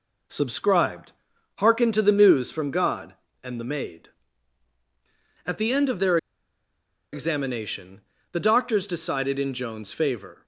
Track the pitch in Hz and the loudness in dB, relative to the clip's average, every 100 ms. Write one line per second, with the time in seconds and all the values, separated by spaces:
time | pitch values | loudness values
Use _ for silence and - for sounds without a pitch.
0 | _ _ _ - 135 - 202 185 127 87 | _ _ _ -4 -2 0 2 2 2 -4
1 | - _ _ _ _ - 214 226 240 214 | -18 _ _ _ _ 2 2 4 2 4
2 | 202 202 202 143 120 - 147 160 170 107 | 2 6 8 6 2 -4 -4 0 -2 -2
3 | 80 - _ _ 127 123 117 147 110 82 | -10 -20 _ _ -10 -8 -6 -6 -6 -10
4 | - _ _ _ _ _ _ _ _ _ | -20 _ _ _ _ _ _ _ _ _
5 | _ _ _ _ - 170 220 269 277 190 | _ _ _ _ -8 -4 0 0 0 0
6 | 190 165 _ _ _ _ _ _ _ _ | 2 0 _ _ _ _ _ _ _ _
7 | _ 147 165 147 135 120 107 - 92 98 | _ -6 -4 -2 -4 -6 -6 -10 -12 -20
8 | _ _ _ 170 208 226 240 214 - 170 | _ _ _ -2 2 0 2 -2 0 -4
9 | - 139 135 139 139 123 120 110 104 - | -2 -2 -2 -2 -2 -4 -6 -6 -10 -2
10 | 151 117 95 85 | -2 -2 -10 -18